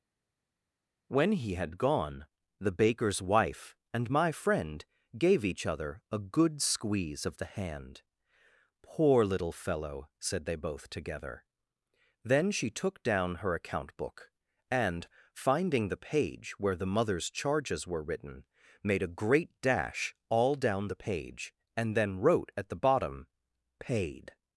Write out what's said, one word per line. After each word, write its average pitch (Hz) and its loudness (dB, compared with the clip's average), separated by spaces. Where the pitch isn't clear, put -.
When 160 4
he 110 -2
had 85 -4
gone, 80 0
the 98 2
baker's 110 2
wife 95 2
and 117 -2
my 156 4
friend 104 -2
gave 175 4
each 92 -2
other 78 -4
a 110 -2
good 147 2
squeeze 95 -2
of 87 -4
the 92 -6
hand. 76 -8
"Poor 135 6
little 90 0
fellow!" 76 -6
said 82 -4
they 85 -2
both 78 -6
together. 73 -8
Then 143 4
she 160 -2
took - -4
down 92 2
her 87 0
account 80 -6
book, - -10
and, 95 0
finding 139 2
the 85 -4
page 92 -2
where 98 0
the 95 -2
mother's 104 0
charges 139 -2
were 82 -4
written, 71 -8
made 98 2
a 87 -4
great 131 2
dash 101 -2
all 120 2
down 104 0
the 92 -6
page, 67 -6
and 113 0
then 101 2
wrote 143 2
at 101 -6
the 90 -6
bottom, 90 2
"Paid." 80 -4